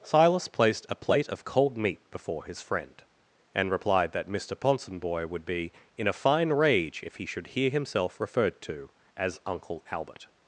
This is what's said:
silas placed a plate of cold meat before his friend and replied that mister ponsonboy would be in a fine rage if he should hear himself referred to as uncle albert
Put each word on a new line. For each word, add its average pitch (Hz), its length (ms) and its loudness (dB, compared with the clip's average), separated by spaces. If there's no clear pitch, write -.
silas 170 440 6
placed 110 420 2
a 101 60 -4
plate 139 340 2
of - 160 -8
cold 131 320 2
meat 107 340 -2
before 78 360 -8
his - 160 -12
friend 76 420 -6
and 95 180 0
replied 92 420 2
that 85 160 -6
mister 98 260 -6
ponsonboy 90 760 -2
would 85 160 -8
be 87 280 -4
in 107 100 -2
a 98 60 2
fine 156 380 2
rage 135 520 2
if - 140 -12
he 95 80 -8
should 85 240 -8
hear 135 220 0
himself 120 500 -2
referred 104 400 0
to 71 300 -10
as 95 280 -4
uncle 87 460 -8
albert - 380 -10